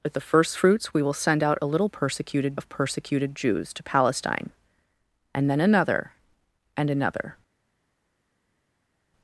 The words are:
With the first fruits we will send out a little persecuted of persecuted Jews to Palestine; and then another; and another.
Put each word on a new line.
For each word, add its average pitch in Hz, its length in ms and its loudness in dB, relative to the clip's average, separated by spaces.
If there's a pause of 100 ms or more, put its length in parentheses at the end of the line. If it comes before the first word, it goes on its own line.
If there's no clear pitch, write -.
With 151 100 -6
the 147 80 -4
first - 360 4
fruits - 380 2
we 151 80 2
will 143 100 0
send 151 300 2
out 147 180 2
a 147 60 -4
little 170 240 0
persecuted 139 640 -4
of - 140 -10
persecuted 139 640 -4
Jews 95 380 -2
to - 100 -14
Palestine; 123 680 0 (840)
and 139 160 0
then 143 120 2
another; 185 520 2 (640)
and 147 140 -2
another. 139 460 -4 (1900)